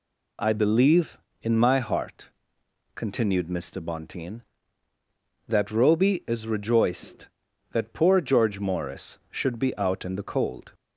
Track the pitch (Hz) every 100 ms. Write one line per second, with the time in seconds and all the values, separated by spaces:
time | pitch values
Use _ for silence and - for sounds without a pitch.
0 | _ _ _ - 107 107 104 110 135 175
1 | 156 - _ _ 117 113 120 135 117 87
2 | 64 - - _ _ _ _ _ _ -
3 | 110 - 107 92 82 87 - 98 82 82
4 | 80 87 82 113 _ _ _ _ _ _
5 | _ _ _ _ - 107 98 110 135 160
6 | 180 98 - 117 110 107 104 117 98 87
7 | - - - _ _ _ _ 117 107 -
8 | 175 190 131 127 113 98 98 90 69 71
9 | - - _ - 131 117 135 - 95 95
10 | 92 92 - 139 98 64 - _ _